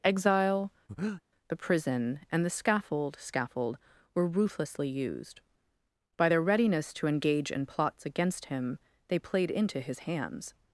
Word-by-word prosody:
Exile, 195 Hz, +1 st, +4 dB, 0.8 s
the 165 Hz, -, -3 dB
prison, 135 Hz, -7 st, 0 dB
and 165 Hz, +1 st, +2 dB
the 175 Hz, -, 0 dB
scaffold 160 Hz, -10 st, +1 dB
scaffold 120 Hz, -2 st, -3 dB, 0.4 s
were 175 Hz, 0 st, +3 dB
ruthlessly 170 Hz, -7 st, 0 dB
used. 135 Hz, -2 st, -5 dB, 0.8 s
By 170 Hz, 0 st, +6 dB
their 165 Hz, -1 st, +6 dB
readiness 200 Hz, -4 st, +3 dB
to 155 Hz, -, -1 dB
engage 150 Hz, -1 st, +2 dB
in 135 Hz, 0 st, -2 dB
plots 155 Hz, +2 st, -2 dB
against 175 Hz, +5 st, -1 dB
him 130 Hz, -3 st, -4 dB, 0.3 s
they 180 Hz, -1 st, +1 dB
played 180 Hz, +1 st, 0 dB
into 205 Hz, -10 st, 0 dB
his 130 Hz, 0 st, -7 dB
hands. 160 Hz, -5 st, -5 dB
160 Hz, 135 wpm, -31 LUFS, 140-185 Hz, 0.8 s, By